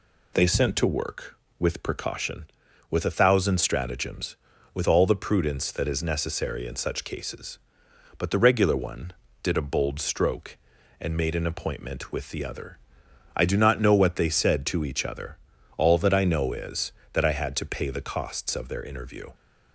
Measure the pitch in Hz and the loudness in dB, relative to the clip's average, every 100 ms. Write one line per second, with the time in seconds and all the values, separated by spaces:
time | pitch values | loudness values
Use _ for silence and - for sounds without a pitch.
0 | _ _ _ - 87 - 127 - 104 69 | _ _ _ 2 2 4 2 2 0 0
1 | - - - _ _ _ 85 - - 76 | -4 -10 -20 _ _ _ 0 0 -6 -4
2 | - 50 - - 73 _ _ _ _ 82 | -4 -4 -6 -8 -14 _ _ _ _ -2
3 | - - 95 98 92 90 - 71 62 62 | 0 4 6 6 4 2 2 0 -2 -6
4 | - 53 - - _ _ _ 92 87 85 | -8 -8 -12 -14 _ _ _ -2 4 6
5 | 95 101 - 101 76 71 - - 71 69 | 6 2 2 0 0 -2 -6 -4 -2 -2
6 | 85 78 - - 64 60 60 60 - - | -2 -2 -4 -4 -4 -4 -8 -6 -6 -6
7 | - - - - - - _ _ _ _ | -8 -10 -10 -12 -16 -18 _ _ _ _
8 | - - - 98 120 123 87 69 58 55 | -20 -8 -2 6 6 6 4 2 -2 -8
9 | 85 - _ _ 90 82 71 78 71 69 | -10 -12 _ _ -2 -2 0 0 0 -2
10 | - - 80 60 - - _ _ _ _ | -6 0 -2 -2 -12 -20 _ _ _ _
11 | 80 80 80 85 82 82 82 64 50 65 | -4 0 0 0 -2 -4 -6 -6 -8 -10
12 | - 71 - 76 67 - - - - - | -6 -8 -6 -8 -8 -8 -14 -18 -20 -20
13 | _ - - - 90 98 110 107 107 101 | _ -20 -8 0 2 4 4 4 4 6
14 | 92 - 82 - 101 78 69 87 73 60 | 4 2 0 2 2 0 -2 -2 -2 -4
15 | 58 - 50 - - _ _ - 80 85 | -6 -8 -12 -14 -20 _ _ 2 4 6
16 | 95 98 92 78 65 57 50 - - - | 4 4 4 2 0 -4 -8 -8 -8 -10
17 | - - 85 71 69 67 - - 69 65 | -4 0 0 0 -4 -4 -6 -4 -4 -4
18 | - - 57 - - 64 62 62 50 67 | -4 -6 -6 -8 -6 -6 -6 -8 -8 -10
19 | 60 52 50 - _ _ _ | -10 -12 -14 -18 _ _ _